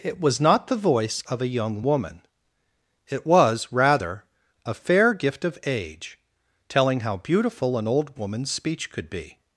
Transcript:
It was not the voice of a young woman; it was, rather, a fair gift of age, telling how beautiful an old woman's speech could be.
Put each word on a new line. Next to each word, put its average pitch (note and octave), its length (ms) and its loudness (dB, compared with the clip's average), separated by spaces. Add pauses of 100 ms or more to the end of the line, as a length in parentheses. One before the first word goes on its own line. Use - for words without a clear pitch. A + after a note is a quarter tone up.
It F3 160 -6
was C#3 220 2
not F3 260 4
the C4 80 0
voice C3+ 520 0
of B2 140 -6
a B2+ 60 -2
young A2 380 -2
woman; G#2+ 420 -2 (840)
it C3+ 180 -6
was, C#3+ 460 4
rather, B2 540 2 (380)
a A2+ 100 -6
fair G#3+ 400 2
gift D#3 300 -4
of F3 220 -4
age, F2+ 540 -8 (480)
telling C3 320 2
how A2 180 -4
beautiful D3 600 -2
an A2 100 -2
old C#3 300 -2
woman's A2 340 -6
speech - 400 -6
could - 180 -10
be. E2 300 -12 (160)